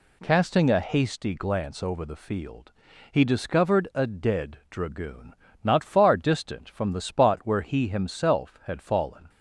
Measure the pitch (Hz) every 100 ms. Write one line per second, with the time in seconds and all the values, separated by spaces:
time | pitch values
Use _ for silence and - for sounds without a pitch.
0 | _ _ - 165 180 185 151 98 - 147
1 | 131 - 104 85 95 98 73 - 92 85
2 | 78 76 - 101 71 58 - _ _ -
3 | - - 127 127 - 160 175 196 185 135
4 | 127 95 113 95 73 76 _ - 82 73
5 | 80 67 - - _ _ 107 120 - 196
6 | 202 107 151 160 - 62 - - 104 90
7 | - - 123 95 110 107 85 139 113 101
8 | 92 - 165 98 64 _ - 80 - 101
9 | 71 - - _